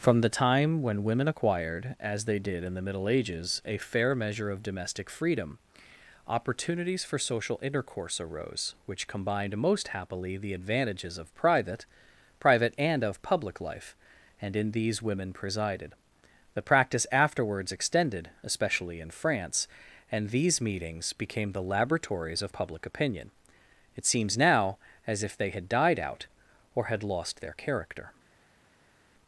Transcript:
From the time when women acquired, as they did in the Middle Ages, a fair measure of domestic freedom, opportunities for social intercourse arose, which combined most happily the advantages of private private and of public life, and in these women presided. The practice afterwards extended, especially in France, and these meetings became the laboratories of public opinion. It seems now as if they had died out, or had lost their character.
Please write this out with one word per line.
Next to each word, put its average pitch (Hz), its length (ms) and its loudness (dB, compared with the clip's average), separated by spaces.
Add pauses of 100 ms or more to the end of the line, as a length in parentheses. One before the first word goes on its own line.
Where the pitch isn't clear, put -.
From 117 200 8
the 113 80 4
time 143 520 4
when 104 220 0
women 117 240 2
acquired, 92 720 0
as 104 220 -4
they 107 160 0
did 95 240 -4
in 92 100 -4
the 92 80 -4
Middle 95 260 -4
Ages, 98 600 0
a 107 100 -4
fair 123 380 0
measure 107 340 -2
of 98 140 -6
domestic 95 480 -6
freedom, 117 480 -2 (680)
opportunities 175 800 -2
for 143 140 -2
social 117 420 -2
intercourse 131 580 -4
arose, 80 540 -6 (140)
which 98 200 -6
combined 101 480 -2
most 170 340 2
happily 92 480 -6
the 98 160 -4
advantages 92 680 -2
of - 160 -16
private 156 500 2 (540)
private 117 400 6
and 147 240 4
of 104 180 -2
public 139 400 0
life, - 320 -8 (480)
and 101 140 -6
in 107 160 0
these 110 320 0
women 95 300 -2
presided. 98 600 -4 (640)
The 104 80 -2
practice 131 480 6
afterwards 113 600 2
extended, 98 580 0 (140)
especially 87 560 -2
in 82 120 -10
France, 110 560 -2 (440)
and 107 200 0
these 156 280 4
meetings 87 560 -4
became 104 360 -4
the 95 100 -4
laboratories 98 800 0
of 101 140 -6
public 82 320 -6
opinion. 98 460 -2 (680)
It - 80 -12
seems 107 320 2
now 117 400 6 (280)
as 107 180 -2
if 101 140 -6
they 101 120 -2
had 92 180 -6
died 139 320 4
out, 73 280 -6 (460)
or 120 120 2
had 107 180 -2
lost 92 380 -4
their 76 140 -10
character. - 580 -6 (1160)